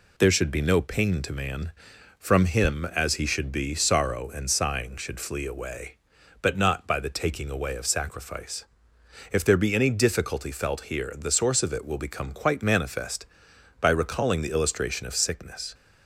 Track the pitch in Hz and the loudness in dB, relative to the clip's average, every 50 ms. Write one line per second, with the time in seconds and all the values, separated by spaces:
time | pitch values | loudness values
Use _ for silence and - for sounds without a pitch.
0 | _ _ _ _ - 95 92 - 90 76 73 78 73 80 92 87 73 - - 104 | _ _ _ _ 6 6 6 4 2 2 2 0 2 4 4 4 2 2 -2 0
1 | 107 101 90 76 71 - 69 69 69 67 65 69 80 82 - - - - - - | 2 2 0 0 -2 -4 -6 -6 -6 -6 -6 -6 -8 -8 -10 -16 -20 -20 -20 -20
2 | - - - _ - - 104 92 92 90 78 110 101 78 73 73 82 - - 82 | -20 -20 -20 _ 2 6 6 6 6 6 4 4 4 4 2 0 -6 -4 -2 -2
3 | 80 78 - - 78 71 - - 71 69 67 73 69 69 73 - - - 98 76 | 0 0 0 -2 -2 -2 -2 -2 -4 -2 -2 -2 -2 -2 -2 0 2 2 4 4
4 | 71 65 60 60 64 67 - 76 67 65 - - - 73 71 64 60 60 64 - | 2 0 -2 -6 -8 -8 -8 -6 -2 -2 0 0 0 -2 -2 -4 -6 -8 -10 -10
5 | - - - - - - 80 73 69 65 62 65 64 65 62 60 62 - - _ | -10 -10 -8 -10 -8 -6 -6 -6 -4 -6 -6 -8 -8 -10 -10 -10 -12 -14 -16 _
6 | _ _ _ _ - - - - - 95 87 95 98 95 82 - _ - 76 71 | _ _ _ _ -20 -20 -18 0 0 0 2 4 2 2 2 0 _ -2 -2 0
7 | 69 71 - - - 82 71 - 73 71 69 69 71 71 67 60 - - - - | 0 -6 -6 -2 -2 -2 -2 -2 -6 -6 -4 -4 -4 -4 -4 -4 -2 -2 -2 -2
8 | 71 - - - - - - - - - - - - _ _ _ _ _ _ _ | -2 -6 -8 -12 -12 -10 -12 -12 -10 -10 -12 -12 -12 _ _ _ _ _ _ _
9 | _ _ - - - - - 101 - - 101 90 104 104 101 107 131 135 120 104 | _ _ -20 -20 -10 -2 -2 2 6 6 6 6 4 2 4 4 2 2 4 4
10 | 120 117 - 107 82 - 76 67 - 71 69 - - 71 69 - - - 80 71 | 4 4 4 2 -2 -2 -6 -6 -6 -8 -6 -4 -4 -4 -4 -4 -6 -6 -6 -6
11 | 64 67 69 71 73 73 - - 117 123 131 - - 82 73 - - 73 76 65 | -6 -6 -10 -8 -4 0 0 2 2 2 2 2 0 0 -4 -6 -4 -6 -6 -6
12 | - - - - 69 69 67 - - 151 147 - 104 107 110 92 69 - - - | -6 -8 -6 -8 -8 -8 -10 -2 -2 -2 0 2 2 2 2 2 2 -2 -6 -8
13 | 64 - - - - _ _ - - - - - - - _ - - 82 82 80 | -6 -6 -8 -10 -10 _ _ -20 -20 -20 -20 -20 -20 -20 _ 2 4 4 4 4
14 | 80 - - - 117 127 90 80 78 - - 80 78 - - - 65 62 - - | 2 0 0 0 2 2 2 0 0 0 2 2 2 2 0 -2 -4 -4 -4 -6
15 | 62 62 - - - - 85 - - - - - - - - _ _ _ _ _ | -8 -6 -2 0 0 0 -2 -8 -10 -16 -12 -12 -12 -12 -12 _ _ _ _ _
16 | _ | _